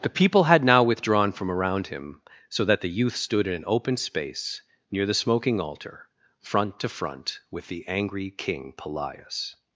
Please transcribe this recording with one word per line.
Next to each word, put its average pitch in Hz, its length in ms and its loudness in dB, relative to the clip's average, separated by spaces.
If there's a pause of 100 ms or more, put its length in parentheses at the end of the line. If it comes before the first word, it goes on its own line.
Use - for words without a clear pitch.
The - 80 0
people 190 360 4
had 156 180 8
now 127 180 8
withdrawn 107 500 4
from 92 200 -4
around 92 360 0
him, 71 340 -12 (280)
so - 160 -2
that 101 160 4
the 92 80 -4
youth 113 260 0
stood 104 300 0
in 95 80 -2
an 85 140 -6
open 120 300 0
space, - 640 -8 (260)
near 98 160 -2
the 101 80 -2
smoking 117 480 0
altar, - 460 -12 (320)
front 104 400 -2
to 117 100 -6
front 69 500 -10 (120)
with 82 160 -10
the 85 200 -10
angry 98 440 -4
King 67 440 -8
Pelias. - 800 -10 (200)